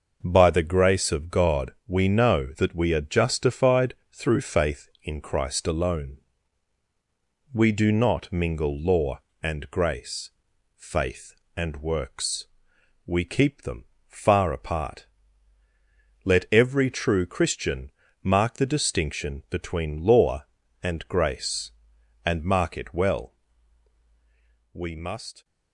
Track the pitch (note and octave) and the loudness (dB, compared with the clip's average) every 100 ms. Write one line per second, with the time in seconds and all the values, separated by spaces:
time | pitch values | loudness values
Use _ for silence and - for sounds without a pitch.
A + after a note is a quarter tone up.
0 | _ _ F2+ F#2 F2+ E2+ D#2+ F#2 F#2 F#2+ | _ _ 2 6 8 6 0 4 4 2
1 | - D2+ E2+ F#2+ F2 C#2+ C2 _ - F2+ | -2 -4 -2 0 2 0 -4 _ -4 0
2 | F#2+ G#2 A#2+ E2+ C2+ C#2+ F#2 E2+ E2+ D#2 | 2 4 4 2 -2 -4 -4 0 0 0
3 | D2 A2+ A#2 - B2+ - C3 B2+ B2+ - | 0 0 0 0 -2 2 2 2 0 -6
4 | _ - - A2 - - D2+ D2 - _ | _ -6 0 0 0 0 0 -4 -16 _
5 | - D2+ - D#2 C2 - F2+ D#2+ F2+ E2 | -10 -10 -4 -4 -4 -4 -4 -2 -2 -4
6 | C#2 C2+ _ _ _ _ _ _ _ _ | -8 -16 _ _ _ _ _ _ _ _
7 | _ _ _ _ _ A2+ A2 G#2 G#2+ G#2+ | _ _ _ _ _ 2 2 4 2 4
8 | A#2 E2 - F2 E2+ D#2 D2+ C#2+ E2 F2+ | 2 0 -4 -2 -2 0 -2 -2 0 0
9 | C#2 B1+ _ _ D#2+ D2+ D2 F#2+ E2+ B1+ | 0 -6 _ _ -6 -6 -6 -2 -2 -4
10 | - - - _ _ _ _ _ - E2 | -10 -14 -16 _ _ _ _ _ -6 -4
11 | C2 - - _ _ - E2+ D2 D#2 D#2+ | -4 -8 -20 _ _ -8 -6 -6 -4 -4
12 | C2 - - - - _ _ _ _ _ | -6 -8 -8 -8 -14 _ _ _ _ _
13 | - F2 F2 - C#3+ _ - A#1+ - _ | -4 -2 -2 0 0 _ -12 -12 -16 _
14 | _ - - G2+ F2+ C2+ - E2 C#2+ - | _ -2 4 4 4 -4 -4 -6 -6 -12
15 | _ _ _ _ _ _ _ _ _ _ | _ _ _ _ _ _ _ _ _ _
16 | _ _ F#2+ F#2 - A2 B2 C#3 C3+ - | _ _ 2 2 4 4 4 2 0 0
17 | - G2 F2+ - E3+ - F2 C2+ C2 _ | 0 0 0 -2 -2 0 -4 -6 -10 _
18 | _ _ F#2 G2 A2+ - C3 D3+ - - | _ _ 2 2 2 -2 -2 -2 -2 -2
19 | D2+ - D2+ C#2+ _ F2+ - F2 D#2 D2+ | -4 -6 -8 -10 _ -10 -6 -6 -4 -2
20 | F2 A#2+ D2+ C2+ _ _ _ _ F#2 E2+ | 4 4 4 -2 _ _ _ _ -6 -6
21 | - F2+ D#2 C2 - - - _ _ _ | -4 -2 -2 -2 -8 -10 -12 _ _ _
22 | _ _ E2+ E2+ D#2+ F#2+ E2+ - - E2 | _ _ -4 -2 0 0 0 -6 -10 -2
23 | F#2+ D2 - _ _ _ _ _ _ _ | -2 -2 -8 _ _ _ _ _ _ _
24 | _ _ _ _ _ _ _ F2 F2 D#2+ | _ _ _ _ _ _ _ -10 -8 -8
25 | F2 A2 - - _ _ _ | -8 -10 -12 -20 _ _ _